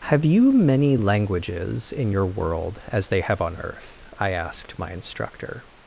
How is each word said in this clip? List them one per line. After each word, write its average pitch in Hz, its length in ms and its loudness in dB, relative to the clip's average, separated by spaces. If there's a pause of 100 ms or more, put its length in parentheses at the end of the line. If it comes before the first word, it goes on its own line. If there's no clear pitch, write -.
"Have 151 200 2
you 226 260 6
many 143 460 4
languages 101 960 0
in 127 180 -2
your 98 180 2
world, 85 640 -4
as 101 200 0
they 95 120 0
have 98 220 -2
on 85 160 -4
earth?" - 480 -14 (120)
I 101 120 -2
asked 85 480 -6
my 90 140 -8
instructor. - 720 -10 (240)